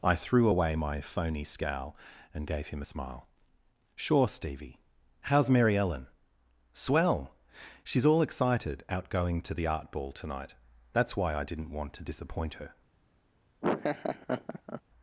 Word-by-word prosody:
I 90 -1 +5
threw 120 +6 +5
away 85 -5 +4
my 75 -2 -2
phony 80 -1 -3
scowl 70 -2 -3 0.4
and 75 -1 -7
gave 75 -1 -4
him 75 -1 -8
a - - -7
smile. 65 -3 -8 0.7
"Sure, - - +4
Stevie. 70 -2 -3 0.4
How's 145 -1 +4
Mary 115 -5 +7
Ellen?" 85 -10 0 0.7
"Swell. 65 - +3 0.5
She's 125 - +2
all 155 +2 +7
excited 120 - +1
out 95 0 -4
going 90 -2 0
to - - -3
the 85 +1 -3
Art 80 -1 -2
Ball 70 0 -6
tonight - - -9 0.4
that's - - +3
why 75 - 0
I 75 - -1
didn't 80 +2 -8
want 75 -1 -6
to - - -11
disappoint 80 -2 -6
her." - - -14
80 Hz, 140 wpm, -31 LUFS, 75-95 Hz, 0.7 s, Mary